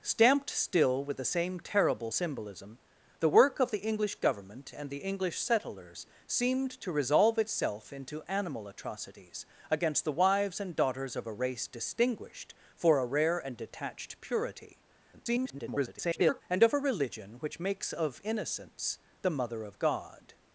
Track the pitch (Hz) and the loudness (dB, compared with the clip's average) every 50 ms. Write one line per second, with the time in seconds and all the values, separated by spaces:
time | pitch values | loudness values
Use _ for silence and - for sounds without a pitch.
0 | - - - - 220 247 277 285 - - - - - - - 175 147 127 127 135 | -4 -6 4 6 6 8 8 4 0 -2 -4 -4 -4 0 4 4 6 6 4 2
1 | 143 139 131 131 127 - - 175 170 185 185 175 - - - 202 180 151 127 107 | 0 -2 -4 -2 -2 -2 0 -2 -2 -2 -4 -6 -8 0 2 4 4 4 2 0
2 | 117 113 - - 175 160 139 120 107 104 95 - 98 104 113 - _ _ _ _ | -2 -4 -2 -2 -2 -2 -2 -4 -6 -8 -10 -12 -14 -16 -18 -20 _ _ _ _
3 | _ _ _ _ 170 156 151 214 262 285 277 - 262 - - 190 147 220 220 208 | _ _ _ _ 2 6 8 8 8 8 6 0 0 0 0 -4 -2 -2 0 0
4 | 214 202 - _ - 151 113 101 98 95 104 127 143 - - - 147 139 139 143 | 0 -2 -2 _ 2 2 2 2 -6 -12 -14 -14 -14 -12 -10 -8 -8 -6 -6 -6
5 | 180 196 196 185 190 175 - - - - 240 214 - 127 104 95 90 87 87 - | -4 -4 -2 -2 -2 -2 -2 -4 0 0 0 0 0 -4 -10 -10 -14 -14 -16 -16
6 | - _ _ - _ - - - 240 247 262 262 269 254 - - - 196 156 147 | -18 _ _ -20 _ -6 -2 0 0 0 0 0 -2 -4 -6 -6 -6 -2 0 0
7 | 135 120 147 160 202 226 220 226 214 - - - 151 113 104 110 - - 139 139 | 2 4 6 6 6 6 4 2 -2 -2 -2 -2 -2 -2 -2 -4 -10 -12 -12 -12
8 | 135 - 147 156 - - 190 196 202 170 139 117 101 101 95 - - 127 107 - | -10 -8 -10 -10 -6 -4 -4 -4 -2 -4 -6 -6 -8 -10 -12 -8 -8 -8 -8 -8
9 | - 101 95 101 92 87 - - - _ - - - - 156 151 170 156 147 - | -12 -14 -14 -18 -18 -14 -14 -14 -14 _ -20 -20 -2 -2 0 2 2 0 0 0
10 | - 156 139 147 180 190 196 202 202 196 - - 202 185 156 - 147 131 120 131 | -2 -2 2 4 4 4 4 2 0 -2 -4 -6 -8 -4 2 2 2 2 2 -2
11 | 135 127 - 127 107 113 107 104 127 127 127 120 - - - 117 - - - - | -6 -4 -4 -6 -6 -6 -4 -2 -2 -2 -2 -4 -8 -10 -8 -8 -8 -8 0 0
12 | 233 254 233 - 101 - - - - - - _ - - _ _ - 170 151 139 | 2 2 2 -4 -8 -14 -12 -16 -16 -16 -18 _ -20 -20 _ _ 4 6 6 6
13 | 127 120 131 147 156 160 175 175 - 135 123 - 113 - - - 147 131 - - | 2 0 2 2 2 2 2 -2 -4 -8 -8 -8 -10 -10 -8 -8 -8 -8 -8 -10
14 | - - - _ - - 247 214 151 107 95 - - - - _ _ _ _ _ | -14 -14 -14 _ -6 -4 -2 -2 -2 -2 -6 -10 -18 -20 -20 _ _ _ _ _
15 | _ _ - 90 _ - 233 247 262 254 - 139 - - 117 143 135 - - - | _ _ -20 -12 _ -2 0 0 0 -4 -6 -8 -8 -2 0 0 -2 -2 -4 -4
16 | - 175 165 - 185 156 - - _ _ 180 185 226 226 294 285 262 285 233 170 | -2 -2 2 4 4 4 4 2 _ _ 4 6 6 6 6 2 0 0 0 0
17 | 143 117 - 110 101 98 117 117 156 147 - - 170 196 196 - - - - - | -2 -2 -4 -10 -12 -12 -10 -8 -8 -8 -6 -4 -4 -4 -4 -4 -6 -8 -2 -2
18 | 160 147 123 - - 208 226 220 160 - - - 98 - _ - - - - _ | -2 -2 -2 -6 -6 -4 -4 -4 -4 -6 -8 -10 -10 -14 _ -8 -8 -8 -8 _
19 | _ _ _ _ - 185 160 135 123 107 117 110 107 104 98 _ - 156 131 107 | _ _ _ _ -2 -2 0 0 -2 -2 -2 -6 -6 -8 -6 _ 0 0 0 0
20 | 87 80 - - - - - _ _ _ | -6 -10 -18 -20 -20 -20 -20 _ _ _